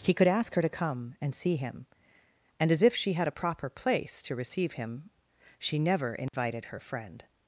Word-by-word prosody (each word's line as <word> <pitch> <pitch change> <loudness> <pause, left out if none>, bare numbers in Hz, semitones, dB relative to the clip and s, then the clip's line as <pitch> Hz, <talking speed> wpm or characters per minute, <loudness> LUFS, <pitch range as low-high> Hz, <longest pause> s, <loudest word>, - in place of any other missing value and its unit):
He 185 - +5
could 185 +1 +6
ask 220 +6 +3
her 175 - +5
to 165 - +2
come 135 -7 -4
and 140 -2 -3
see 180 -1 +1
him, 130 -6 -7 0.7
and 160 +1 +4
as 165 +5 +5
if 240 +1 +8
she 195 - +3
had 175 -1 0
a - - 0
proper 165 -3 -4
place 255 - -1
to 145 -2 -2
receive 160 +8 0
him 120 - -9 0.5
she 155 - 0
never 150 -7 +1
invited 120 -3 -4
her - - -11
friend. - - -10
155 Hz, 200 wpm, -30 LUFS, 130-180 Hz, 0.7 s, if